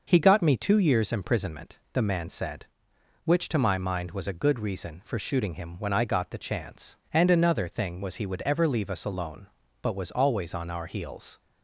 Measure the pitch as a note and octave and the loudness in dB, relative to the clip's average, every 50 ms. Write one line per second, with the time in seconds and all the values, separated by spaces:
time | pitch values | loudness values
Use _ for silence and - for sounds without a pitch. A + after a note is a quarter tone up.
0 | _ - - F3 - F#3+ G3 G#3+ F3 D#3 C3+ - - - G#3 G#3+ F#3+ D#3 B2+ A2+ | _ 6 4 8 8 8 6 8 6 4 2 2 4 2 4 4 6 4 4 4
1 | G#2+ - - G#2 - - B2+ G#2 F#2+ F2+ D#2 D2 - - - _ _ _ _ C3 | 2 2 -2 -4 0 0 0 0 0 -4 -6 -8 -14 -16 -18 _ _ _ _ 0
2 | A2+ G2+ G2 F2 E2+ F2+ - - F#2 D#2 D2 C2+ - _ _ _ _ _ _ _ | 0 2 0 -2 -4 -6 -6 -6 -6 -6 -6 -10 -16 _ _ _ _ _ _ _
3 | _ _ _ _ _ D3+ F3 F3 - - - D3 B2 G#2 F#2+ F#2 F#2 F#2 F#2 F2+ | _ _ _ _ _ 2 2 2 2 0 0 2 2 2 2 2 0 -2 -2 -2
4 | F2+ E2+ E2+ G2 E2 G2 F2+ E2+ - D3 C#3+ A#2 G#2+ G#2 F#2+ - - E2+ D#2 F2 | -4 -4 -4 -4 -4 -4 -4 0 0 0 0 0 -2 -2 -2 -4 -6 -8 -10 -12
5 | _ - - A2+ - - D3 C3 A2 F2+ E2 - F2 E2 E2+ F2+ G#2+ G2+ G2+ G#2 | _ -6 -6 -6 -4 0 0 0 0 -2 -4 -6 -8 -10 -8 -6 -4 0 0 0
6 | A#2+ A2 - F#2 F2 _ - G#2 - - - - E2 - - - - - - _ | 0 2 0 -2 -2 _ -8 -10 -6 -4 -6 -6 -6 -10 -12 -12 -12 -12 -12 _
7 | _ _ - D#3 F3 F3+ F3 E3+ E3+ E3+ D#3+ A#2+ F2+ E2+ _ - G2+ F2 F2 F#2 | _ _ 2 2 4 4 4 4 4 2 2 0 -2 -4 _ -4 -4 -4 -4 -6
8 | G2 F#2+ - - G#2+ F#2+ F#2+ F2+ - C#3 D3 D3 E3 D#3 B2+ A2+ G2+ F#2+ F#2+ - | -6 -6 -4 -4 -4 -4 -4 -4 -2 -2 0 2 0 2 2 0 -2 -2 -4 -4
9 | - G#2+ G2 F#2 F2 D#2 D2+ - G2 - _ _ _ _ _ _ - A#2+ G2 G2 | -4 -4 -2 -4 -4 -6 -8 -12 -18 -20 _ _ _ _ _ _ -6 -4 -4 -2
10 | F#2 - - A#2+ C3+ C#3+ B2 G2+ F2 E2 - E2+ E2+ E2+ F2 E2+ E2 E2+ - G#2 | -6 -4 0 0 0 2 2 0 -2 -2 -4 -4 -4 -4 -6 -6 -6 -6 -6 -6
11 | E2+ C#2+ B1 - - - - _ _ _ _ _ | -6 -6 -10 -10 -10 -12 -12 _ _ _ _ _